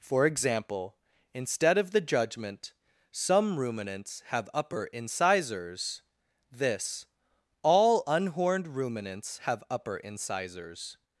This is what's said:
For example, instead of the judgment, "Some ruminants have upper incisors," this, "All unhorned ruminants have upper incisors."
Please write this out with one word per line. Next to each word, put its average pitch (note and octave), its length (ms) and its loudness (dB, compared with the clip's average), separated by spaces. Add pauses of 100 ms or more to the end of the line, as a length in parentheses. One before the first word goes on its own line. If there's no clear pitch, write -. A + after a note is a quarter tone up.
For C3+ 240 2
example, A2+ 720 0 (340)
instead D#3+ 460 2
of F#3+ 140 0
the G#3+ 100 4
judgment, A2+ 720 -2 (380)
"Some G3 480 2
ruminants G#2 720 -6
have A#2 220 -2
upper - 340 -2
incisors," A#2 1160 0 (500)
this, B2 540 -2 (560)
"All G#3 460 6
unhorned F3+ 680 0
ruminants G#2+ 680 -6
have A#2+ 240 0
upper A#2 280 -4
incisors." F#2 1000 -8 (220)